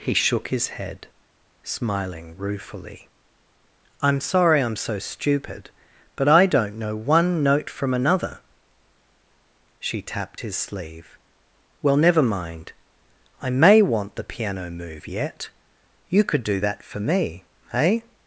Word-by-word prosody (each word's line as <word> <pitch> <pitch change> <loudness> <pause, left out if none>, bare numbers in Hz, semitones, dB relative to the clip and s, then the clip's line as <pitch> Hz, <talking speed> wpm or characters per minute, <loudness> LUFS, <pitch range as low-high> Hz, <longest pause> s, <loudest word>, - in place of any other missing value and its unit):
He - - -1
shook - - +2
his - - -1
head, - - -10 0.5
smiling 95 -7 -5
ruefully. 100 +1 -9 0.9
"I'm 140 -1 +3
sorry 170 0 +4
I'm 120 -4 -1
so 105 0 -4
stupid, 145 +8 -3 0.5
but 135 - 0
I 165 +6 +8
don't 110 - 0
know 105 -1 -4
one 160 +8 +2
note 140 +2 +2
from 135 -2 -3
another." 140 +9 0 1.4
She - - -4
tapped - - -7
his - - -6
sleeve. 80 -4 -7 0.6
"Well, 140 -1 +3
never 165 -1 +5
mind. 85 -8 -4 0.7
I 130 - -3
may 175 +12 +8
want 110 - 0
the - - -6
piano 95 -6 -6
move 85 -2 -11
yet; - - -6 0.6
you 205 +4 +4
could 125 - -1
do 100 -2 -1
that 105 +1 -3
for 105 - -10
me, 95 - -2 0.3
eh?" 210 +9 +2
115 Hz, 130 wpm, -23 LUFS, 100-150 Hz, 1.4 s, I